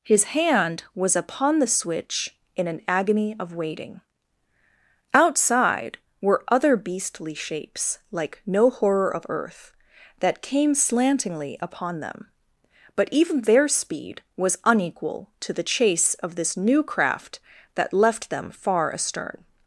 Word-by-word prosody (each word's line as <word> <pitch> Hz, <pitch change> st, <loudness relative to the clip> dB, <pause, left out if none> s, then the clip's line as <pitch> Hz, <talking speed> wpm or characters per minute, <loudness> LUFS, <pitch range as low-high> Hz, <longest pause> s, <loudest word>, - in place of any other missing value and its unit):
His 210 Hz, -2 st, +5 dB
hand 245 Hz, -, +1 dB
was 185 Hz, 0 st, +2 dB
upon 275 Hz, -, 0 dB
the 260 Hz, -, +3 dB
switch 180 Hz, -9 st, -1 dB, 0.2 s
in 185 Hz, -1 st, -2 dB
an 165 Hz, -1 st, -7 dB
agony 215 Hz, +3 st, +1 dB
of 175 Hz, -2 st, -9 dB
waiting. 170 Hz, +5 st, -8 dB, 1.1 s
Outside 260 Hz, -6 st, +4 dB, 0.2 s
were 200 Hz, 0 st, +2 dB
other 260 Hz, +3 st, +4 dB
beastly 180 Hz, -5 st, -7 dB
shapes, 155 Hz, 0 st, -4 dB
like 165 Hz, -6 st, -6 dB
no 210 Hz, +5 st, +4 dB
horror 195 Hz, -6 st, +1 dB
of -, -, -7 dB
earth, -, -, -8 dB, 0.5 s
that -, -, 0 dB
came 290 Hz, +2 st, +1 dB
slantingly 245 Hz, -, +1 dB
upon 175 Hz, -1 st, -7 dB
them, -, -, -12 dB, 0.7 s
but 200 Hz, -, +1 dB
even 320 Hz, 0 st, +2 dB
their 240 Hz, +6 st, +5 dB
speed 290 Hz, 0 st, -2 dB, 0.2 s
was 185 Hz, 0 st, +1 dB
unequal 195 Hz, -5 st, 0 dB
to -, -, -6 dB
the 170 Hz, -, -4 dB
chase 180 Hz, -3 st, +3 dB
of 180 Hz, -2 st, -9 dB
this 170 Hz, +1 st, -2 dB
new 240 Hz, +11 st, +3 dB
craft -, -, -2 dB, 0.4 s
that -, -, -2 dB
left 225 Hz, +3 st, +2 dB
them -, -, -6 dB
far -, -, -1 dB
astern. -, -, -5 dB
200 Hz, 135 wpm, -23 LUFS, 175-255 Hz, 1.1 s, His